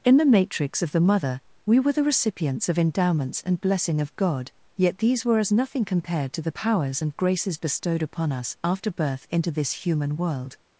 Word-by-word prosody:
In 255 +1 +8
the 310 - +4
matrix 190 - +3
of 165 -4 -3
the 170 - +3
mother 165 -8 +2 0.2
we 225 +4 +5
were 280 +2 +3
the 290 +1 +1
recipients 185 - +1
of 170 0 +1
endowments 165 -4 0
and 180 -2 -1
blessing 180 -5 +1
of 150 0 -6
God, 150 -10 -2 0.2
yet 185 -1 +1
these 235 +3 +1
were 235 -2 +3
as 215 -2 +1
nothing 250 +2 +1
compared 170 -7 -2
to 165 - -4
the 165 - -3
powers 160 -9 -1
and 150 -2 -4
graces 185 -1 0
bestowed 165 +2 -2
upon 160 0 -3
us 125 -3 -5
after 190 +5 -1
birth 140 -7 -3
into 170 0 0
this 150 -3 -1
human 150 -4 -2
world. 140 -7 -4
170 Hz, 200 wpm, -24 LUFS, 150-200 Hz, 0.2 s, In